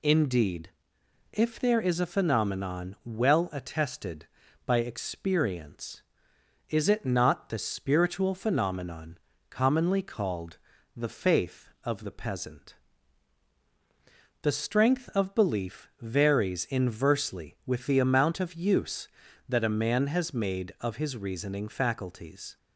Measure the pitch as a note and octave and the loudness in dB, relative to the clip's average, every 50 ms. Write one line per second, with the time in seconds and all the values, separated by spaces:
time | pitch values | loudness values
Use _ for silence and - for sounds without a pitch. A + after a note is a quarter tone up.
0 | - D3 D3+ D#3+ D#3 C3+ B2 B2 A2 F#2+ F2 E2+ E2 - _ _ _ _ _ _ | 4 4 4 4 4 4 4 2 2 2 0 -4 -10 -12 _ _ _ _ _ _
1 | _ _ _ _ _ _ - - A#3 A#3 - - - B3 A#3+ A3+ F#3+ F#3 E3+ E3+ | _ _ _ _ _ _ 0 0 0 0 0 -2 0 2 2 2 2 0 0 0
2 | F3+ - - G3+ F#3 E3 C3 A#2 G#2+ G2+ G2 F#2+ G2 F#2 F#2 F2+ F2+ F#2 G2+ _ | -2 -2 0 0 2 4 4 4 2 2 0 -2 -4 -4 -4 -6 -6 -8 -10 _
3 | _ A#2+ A2+ G#2+ A#2+ C3+ D3 E3 F3 F3 - C#3+ - - - D#3 D3+ C3 - - | _ -10 -2 2 4 4 4 4 2 -2 -6 -10 -10 -6 -4 -4 -4 -4 -4 -8
4 | - F#2 E2 D2+ - _ _ _ _ _ _ _ _ - B2 A#2+ A#2 A#2+ A#2 - | -8 -8 -8 -8 -14 _ _ _ _ _ _ _ _ 0 2 2 2 -2 -6 -10
5 | - - - _ - F#3+ F#3+ F3 C#3 G2+ F2+ E2 D#2 C#2+ - - - - - - | -12 -12 -12 _ -2 -2 0 2 0 0 -2 -4 -10 -14 -16 -14 -14 -14 -14 -16
6 | _ _ _ _ _ _ _ _ _ _ _ _ _ _ D3+ D#3 D3 F3+ G#3 G#3 | _ _ _ _ _ _ _ _ _ _ _ _ _ _ -2 0 2 2 2 2
7 | - C3 B2 B2 B2 C3+ F3 - - _ A#2 G#2+ - - - - _ C3+ C#3 E3 | 2 0 2 4 4 4 2 0 -4 _ -6 -6 -6 -6 -10 -8 _ 2 4 4
8 | F3 F3 - - F#3+ F#3+ F#3 - - A3 F#3 C3 G2+ F#2+ F#2 F#2 F2+ F2 E2+ D#2+ | 4 2 0 -2 -2 -2 -2 -2 -2 0 0 2 0 0 -2 -4 -6 -6 -8 -10
9 | D#2+ D#2+ F2 - _ _ _ _ _ _ - - C3 C3+ D3 D#3+ E3+ F3 F#3+ G3 | -12 -12 -14 -18 _ _ _ _ _ _ -6 -2 0 2 2 2 2 2 0 0
10 | F#3+ - - - G#2 F#2+ F2+ E2+ E2+ E2 - _ _ _ _ _ _ _ _ A#2+ | -2 -6 -6 -4 -2 -2 -2 -4 -6 -10 -12 _ _ _ _ _ _ _ _ -8
11 | A#2 A2+ - - - F#3 E3+ B2 F2+ - - - - - _ _ _ A#2+ A2+ F#2+ | -8 -8 -8 -2 2 2 4 4 2 -2 -8 -20 -20 -20 _ _ _ -6 -6 -4
12 | G#2+ G#2 - - - A#2+ G2 F2+ - - D#2 D2+ _ - - _ _ _ _ _ | -6 -10 -10 -6 -4 -4 -4 -4 -8 -12 -14 -16 _ -20 -20 _ _ _ _ _
13 | _ _ _ _ _ _ _ _ _ _ _ _ _ _ _ _ _ _ _ _ | _ _ _ _ _ _ _ _ _ _ _ _ _ _ _ _ _ _ _ _
14 | _ - _ _ _ _ _ _ - D3+ C#3+ - - - - G#3 A3 B3 C4 B3+ | _ -20 _ _ _ _ _ _ -2 -2 -2 -2 -8 0 2 4 4 4 4 0
15 | - - - G3 F#3+ F#3+ _ A#3 G#3 E3+ A#2 G2+ F#2+ F#2 - - - _ _ _ | -2 -4 -2 -2 -2 0 _ 2 2 4 2 0 -2 -4 -8 -12 -20 _ _ _
16 | A#2+ A2+ A2+ C#3 D3 D3+ D3 B2+ G#2 F#2+ F#2 F2 - - C#3 B2+ C3 B2 G#2+ G#2+ | -12 -2 2 4 4 4 4 4 2 0 -2 -4 -6 -4 0 0 0 0 0 0
17 | C3 C#3+ C#3+ C3+ - - - F2+ D#2+ D2 - _ _ B2+ B2+ B2 - - C3+ C3 | 2 2 2 2 0 -6 -8 -10 -10 -12 -16 _ _ -4 -4 -2 0 2 2 4
18 | B2+ C3 C3 C3 C#3+ E3 E3 - F#3 E3 - E3 E3+ G3+ G3+ C3 - - - - | 4 4 4 4 4 2 0 -2 -6 -6 -6 -4 0 2 2 2 2 -2 -10 -12
19 | - _ _ - - - - _ _ - B2 A#2+ A2 A2 G#2+ G#2+ A2 A2+ A#2+ B2+ | -12 _ _ -20 -20 -20 -20 _ _ -2 0 0 2 2 0 0 0 2 2 0
20 | C#3 C#3+ D3+ F3+ E3 - - A#2+ G#2+ G2 F#2 F#2 F#2 F2 - _ - A#2 G#2+ - | 0 0 0 -2 -4 -2 -2 -2 -2 0 -2 -2 -4 -8 -8 _ -6 -6 -4 -4
21 | D#3 D3 C3 A2+ G2 G2 F#2+ E2+ F#2+ G2+ G2 G2+ G#2 G#2 - - C3+ A#2+ A2+ - | -6 -6 -4 -6 -4 -4 -4 -4 -6 -6 -4 -4 -6 -6 -4 -4 -4 -2 -2 -4
22 | G2+ F2+ - - F2+ D#2+ E2 - - - - _ _ _ _ | -8 -12 -10 -12 -16 -16 -14 -16 -16 -18 -18 _ _ _ _